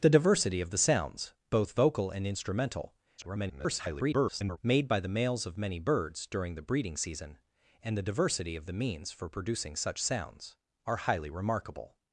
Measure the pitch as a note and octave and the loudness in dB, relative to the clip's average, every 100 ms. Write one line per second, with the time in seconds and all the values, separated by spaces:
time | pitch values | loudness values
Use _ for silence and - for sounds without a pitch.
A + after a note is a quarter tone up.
0 | D#3+ D3 E3+ G#3 - F2+ F2 G2 - B2+ | 10 8 8 4 2 0 -2 2 4 4
1 | C#2+ - - _ _ A2+ G#2 - C#3+ D3+ | 2 -6 -12 _ _ 2 2 4 4 4
2 | F#2+ G2 G2 G2 - G2 C3+ - - _ | -2 -2 -2 -2 -2 -2 -2 -4 -8 _
3 | _ - - G2+ G2 C#2 E3 - F2+ D2 | _ -16 -8 -4 -4 -2 -4 -2 -4 0
4 | C3+ D3 B2 - G2+ F2 A#2 C3+ C#3 G#2 | 2 2 2 0 -2 0 4 4 4 0
5 | F#2 G#2 B2 B2 G2+ F2+ G#2 F2 E2 C#3+ | 2 0 0 0 -4 -4 -4 -2 0 0
6 | D#2+ E2+ - G2+ F2 D#2 D#2 C3+ G#2 D2+ | 0 -6 -6 -4 -4 -6 -2 -2 -2 -6
7 | - D#2 D2+ D2 _ _ _ _ A2+ G#2+ | -6 -8 -10 -14 _ _ _ _ -2 -2
8 | F#2+ G#2 F3+ - E2+ D#2+ D#2 F#2 C3 D#2+ | 0 2 0 0 -4 -6 -6 -4 -4 -4
9 | - - F2 - F#2+ A#2 D#2+ D2+ - D#2 | -10 -10 -8 -6 -4 -4 -4 -4 -6 -4
10 | - B2 C2 A1 - - _ _ - A2+ | -4 -4 -6 -12 -20 -20 _ _ -4 -2
11 | - F#2+ D2+ E2 G#2 A2 - - - _ | 2 0 -2 -4 -2 -2 -4 -12 -14 _
12 | _ | _